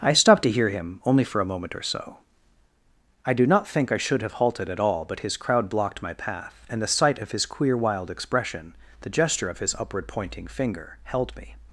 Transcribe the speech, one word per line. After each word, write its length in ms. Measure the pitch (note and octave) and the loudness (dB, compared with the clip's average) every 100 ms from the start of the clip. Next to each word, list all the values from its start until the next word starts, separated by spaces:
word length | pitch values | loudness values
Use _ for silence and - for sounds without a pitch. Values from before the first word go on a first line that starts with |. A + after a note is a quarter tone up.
I 120 | C3+ | 4
stopped 300 | D3+ - G3+ | 6 8 8
to 80 | B2 | 6
hear 180 | A2+ A2 | 2 0
him 300 | G2 E2+ F#2 | 0 -8 -4
only 180 | B2 C3+ | 4 4
for 180 | A#2+ G#2+ | 4 0
a 40 | |
moment 300 | F#2 F#2 F2 | 0 -2 -6
or 80 | - | -8
so. 360 | - - - - _ _ _ _ _ _ _ _ _ _ | -6 -6 -8 -18 _ _ _ _ _ _ _ _ _ _
I 100 | - | -2
do 120 | B2 | 4
not 220 | B2 G3+ - | 6 6 4
think 240 | D#3 C3 | -2 0
I 60 | G#2+ | 0
should 260 | - C3+ | 0 -2
have 100 | G#2+ | -2
halted 340 | - A#2+ - F#2+ | 0 0 0 -6
at 100 | F2+ | 0
all 260 | G#2 E2+ | 2 0
but 160 | D#2 F#2+ | -4 -6
his 160 | G#2 - | -6 -6
crowd 320 | - B2 G2 | 0 0 2
blocked 320 | G#2+ G2+ - | 0 -2 -4
my 120 | F2 | -10
path, 520 | - - F2+ - - - | -8 -8 -8 -12 -20 -8
and 120 | A2+ | -4
the 60 | G#2+ | -2
sight 320 | - D3+ C3+ | 2 2 2
of 140 | G#2 | -6
his 120 | A2 | -6
queer 320 | - - C#3 B2 | -6 -2 0 2
wild 320 | A2+ G2 F2+ | 0 -2 -6
expression, 640 | F2+ - B2+ - F2 D#2+ - - - | -10 -2 -2 -2 -10 -12 -20 -20 -14
the 80 | G#2 | -4
gesture 400 | B2 D#3+ - F#2+ | 0 0 0 -4
of 100 | F2 | -4
his 160 | G2 | -6
upward 320 | - - G2 - | -4 -4 -4 -6
pointing 400 | - F#2+ - F2 | -8 -8 -10 -10
finger, 520 | - B2+ E2+ D#2 - | -4 -2 -4 -10 -18
held 320 | - B2+ B2+ | -4 -2 -2
me. 220 | - - - - | -6 -16 -18 -20